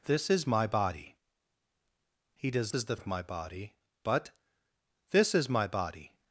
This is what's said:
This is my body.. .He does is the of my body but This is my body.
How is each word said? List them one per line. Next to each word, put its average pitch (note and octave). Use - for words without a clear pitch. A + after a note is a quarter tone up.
This D3+
is F3
my A2
body.. G2
.He C3+
does A#2+
is B2
the A#2
of -
my F#2
body F2
but C3
This G#3
is C#3+
my A2+
body. E2